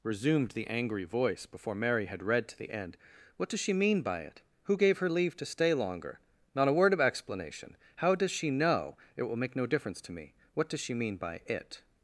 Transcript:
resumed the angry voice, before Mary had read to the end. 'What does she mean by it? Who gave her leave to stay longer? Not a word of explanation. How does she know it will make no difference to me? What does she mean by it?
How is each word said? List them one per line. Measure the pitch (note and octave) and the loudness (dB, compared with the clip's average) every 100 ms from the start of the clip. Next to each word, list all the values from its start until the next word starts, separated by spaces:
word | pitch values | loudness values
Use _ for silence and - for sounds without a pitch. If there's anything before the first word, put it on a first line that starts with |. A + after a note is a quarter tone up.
resumed | A2+ G#2 C3+ D#3 A#2+ | -4 0 2 2 2
the | - - | -4 -4
angry | A#2 A#2+ G#2 | -4 -2 -4
voice, | F2 A#2+ B2 F#2 | -2 0 2 0
before | - F#2 - | -8 -8 -6
Mary | G2+ A#2+ A#2 F#2+ | -2 0 0 -2
had | F#2+ | -6
read | F#2 A#2+ A2+ | 0 0 0
to | - | -12
the | - | -8
end. | G#2+ F#2 - - - - - | -6 -8 -12 -20 -20 -20 -6
'What | - | -4
does | G#3+ | -2
she | - | 0
mean | F#3+ G3+ G#3 | 2 4 2
by | A2+ F2 | 0 -4
it? | D2 - _ _ | -6 -16 _ _
Who | - G3 | 0 4
gave | G3 F#3+ | 4 4
her | F3+ | 0
leave | E3 F3 - | 2 0 -2
to | - | -10
stay | - E3 | 0 2
longer? | D3 G2 F2+ D2 - _ _ _ | 2 0 -4 -8 -12 _ _ _
Not | C3 C3+ | 2 4
a | |
word | D#3 F#3+ | 6 6
of | F#3 | 6
explanation. | C3 - - G2 D#2 - - - - - | 4 2 -8 -8 -8 -12 -16 -20 -20 0
How | F3 F#3 | 2 2
does | F#3+ | 0
she | - D#3 | 0 -2
know | C3+ E3 B2 C#2+ - - - | 2 2 2 -2 -12 -16 -6
it | |
will | A#2 A#2 | -4 -2
make | B2+ C3 | -4 -2
no | A#2+ | 0
difference | A#2+ G#2+ F2+ | 0 -2 -10
to | - | -12
me? | E2+ D2 _ _ | -12 -14 _ _
What | - D#3 | -4 -2
does | D3+ | -4
she | - | -4
mean | A#2+ A2+ F#2+ | -2 -2 -4
by | E2+ E2+ - | -8 -10 -6
it? | A2 - - _ _ | -6 -6 -20 _ _